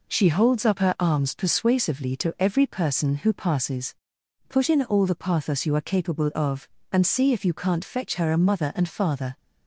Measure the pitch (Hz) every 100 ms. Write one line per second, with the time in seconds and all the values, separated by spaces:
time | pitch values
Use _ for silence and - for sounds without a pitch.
0 | _ - 185 160 240 247 233 196 190 -
1 | 175 151 139 - 180 - 226 254 - 139
2 | 131 131 165 - 196 262 277 - 160 -
3 | 139 143 220 - 180 143 - 127 127 -
4 | _ _ _ _ _ 262 262 302 254 202
5 | 190 180 185 170 151 143 156 151 - 190
6 | 175 151 151 160 147 139 - - - 185
7 | 180 - 269 240 185 160 185 170 - 247
8 | 277 - 165 165 185 202 147 170 175 -
9 | 180 139 127 - _ _